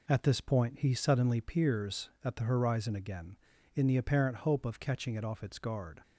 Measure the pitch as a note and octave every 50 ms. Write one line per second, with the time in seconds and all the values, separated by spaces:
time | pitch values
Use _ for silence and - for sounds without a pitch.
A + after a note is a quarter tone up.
0 | _ - C#3+ C3+ - C#3+ B2+ - - - C#3 B2+ A#2+ A#2 C#3 - - C3+ B2 -
1 | - - C#3 B2 B2 B2 A#2+ A#2 - - - E3+ E3 D3 A#2 G#2+ G#2 G2+ G2 -
2 | - - _ _ - C3 - - A2+ A2 B2+ B2 B2 A#2 A#2 A2+ G2+ A#2 G#2 G2+
3 | F#2+ - F#2+ F2 E2 F2 G2 _ _ _ _ _ _ _ _ C#3+ C3+ C3 C3 C3
4 | A#2+ - C#3+ C#3+ C3+ C3 A#2+ - - D#3 D3+ C3+ - A#2+ A2 - - - B2+ -
5 | - B2+ A2+ A2 G#2+ A2 A2 - - G2 - - - A#2 A2 G#2 F#2 E2 D2 -
6 | - _ _